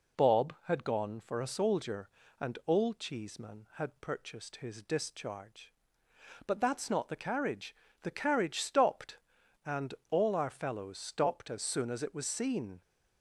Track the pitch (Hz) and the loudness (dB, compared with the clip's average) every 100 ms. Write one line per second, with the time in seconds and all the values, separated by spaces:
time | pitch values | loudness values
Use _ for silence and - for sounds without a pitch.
0 | _ - 135 110 151 - - 170 - 110 | _ 6 8 8 4 -6 -2 -2 2 0
1 | 104 113 - 117 131 - 208 190 127 101 | -2 -6 -4 -4 -2 0 2 2 0 -6
2 | 98 _ - _ 131 117 - 175 233 220 | -8 _ -20 _ -6 -4 4 4 4 -2
3 | - 123 107 - 107 107 107 - 147 _ | -8 -6 -8 -10 -14 -14 -16 -8 -8 _
4 | - 143 - 117 - - 123 110 104 156 | -6 -6 -6 -12 -14 -10 -10 -10 -2 -2
5 | - - 123 101 104 - - _ _ _ | -2 -8 -8 -8 -12 -20 -20 _ _ _
6 | _ _ - - - 208 247 277 - 180 | _ _ -20 -14 -4 2 2 0 0 -2
7 | - 160 175 247 262 104 - - _ _ | -2 -6 -2 0 0 -2 -10 -16 _ _
8 | - - 294 277 170 - - 277 247 - | -8 -2 2 2 2 -2 2 6 4 2
9 | - - _ _ _ _ - 143 135 - | -16 -18 _ _ _ _ -4 -4 -4 -8
10 | _ 170 220 185 139 - 143 110 98 92 | _ 4 4 2 0 -2 -4 -2 -6 -8
11 | - - 160 - - 113 - - 120 120 | -8 2 2 2 -8 -6 -2 0 0 -2
12 | 147 - - - 262 226 107 92 _ _ | -4 -4 -6 -2 0 0 -4 -10 _ _
13 | _ _ | _ _